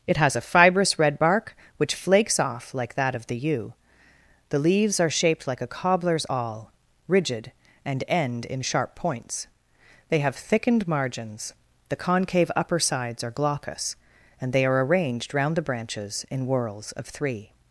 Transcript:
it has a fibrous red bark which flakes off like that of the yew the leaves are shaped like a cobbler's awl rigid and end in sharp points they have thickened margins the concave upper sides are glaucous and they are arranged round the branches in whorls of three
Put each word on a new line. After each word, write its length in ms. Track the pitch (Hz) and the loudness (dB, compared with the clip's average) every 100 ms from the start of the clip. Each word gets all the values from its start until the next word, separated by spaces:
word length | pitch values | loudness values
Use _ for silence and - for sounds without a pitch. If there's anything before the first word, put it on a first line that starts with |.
| - | -8
it 100 | 156 | 2
has 180 | 147 | 2
a 60 | 123 | 2
fibrous 560 | - 175 180 185 190 - | 2 8 8 8 0 2
red 220 | 151 147 | 2 4
bark 360 | 160 208 - - - _ | 2 2 -2 -20 -20 _
which 180 | 151 | -2
flakes 440 | - - 196 226 - | -2 4 4 4 0
off 340 | 135 120 - | 0 -4 -8
like 220 | 135 120 | -6 -4
that 200 | - 131 | -2 -2
of 120 | 123 - | -2 -6
the 100 | 120 | -4
yew 360 | 147 139 107 - _ _ - _ _ _ _ | -2 -2 -4 -14 _ _ -20 _ _ _ _
the 100 | 143 | 2
leaves 400 | 160 196 214 196 | 4 4 2 2
are 100 | 165 | 0
shaped 380 | - 170 160 - | 4 2 2 -4
like 140 | 123 | -6
a 60 | 120 | -6
cobbler's 580 | - 185 185 175 160 - | -4 0 2 2 0 0
awl 440 | 131 117 110 110 _ _ _ - | -4 -4 -8 -14 _ _ _ 0
rigid 440 | 190 151 113 113 _ _ _ | 2 2 -6 -8 _ _ _
and 200 | 135 131 - | -4 -4 0
end 380 | 175 131 120 | 0 0 -4
in 180 | 117 131 | -6 -6
sharp 340 | 123 147 120 | -2 -2 -2
points 520 | - 175 117 - - - _ _ _ _ - _ | -4 -4 -4 -8 -12 -12 _ _ _ _ -20 _
they 100 | 160 | 0
have 160 | 143 | 0
thickened 520 | - - 220 - 233 175 | -2 0 0 4 2 2
margins 680 | 151 131 123 113 107 - _ _ _ _ | 0 -2 -6 -10 -10 -14 _ _ _ _
the 80 | 139 | -6
concave 540 | - 180 185 180 170 | 0 0 2 2 2
upper 240 | - 165 170 | 0 0 0
sides 440 | - 135 120 117 | 0 -2 -4 -6
are 80 | 120 | -8
glaucous 680 | 117 147 143 - - - - _ _ _ _ | -2 0 -2 -8 -8 -8 -10 _ _ _ _
and 120 | 131 | 0
they 120 | 135 | 2
are 200 | 131 131 | 4 2
arranged 480 | 131 185 151 120 - | 2 2 2 -4 -2
round 220 | 143 143 | -2 0
the 60 | 165 | 0
branches 640 | 143 120 113 - 101 - - | -2 -6 -6 -8 -8 -10 -6
in 180 | 135 127 | -4 0
whorls 460 | 131 117 101 - | 0 -2 -6 -12
of 140 | - 117 | -12 -12
three 440 | - 143 113 107 _ _ | -4 -4 -4 -12 _ _